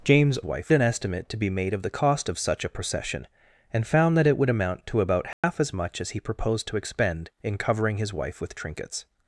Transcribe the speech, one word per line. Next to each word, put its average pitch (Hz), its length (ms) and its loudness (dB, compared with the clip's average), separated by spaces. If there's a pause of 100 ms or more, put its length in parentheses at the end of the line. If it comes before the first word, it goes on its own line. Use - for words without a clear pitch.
James 143 400 6
wife 76 300 -4
an 147 80 6
estimate 104 480 0
to 113 80 -8
be 104 140 0
made 95 240 0
of 98 80 -4
the 98 80 -2
cost 147 380 0
of 87 100 -4
such - 260 -2
a - 40 -4
procession, - 580 -6 (460)
and 113 140 0
found 165 300 4
that 156 100 6
it 139 120 4
would 131 100 4
amount 95 380 -2
to 113 140 2
about 90 260 2
half - 320 -2
as 147 140 0
much 90 280 -4
as - 100 -6
he 107 100 -6
proposed 113 460 -2
to 107 100 -6
expend 85 540 -2 (120)
in 104 160 -2
covering 110 400 0
his 104 140 -2
wife 73 280 -6
with - 140 -6
trinkets. - 500 -10 (240)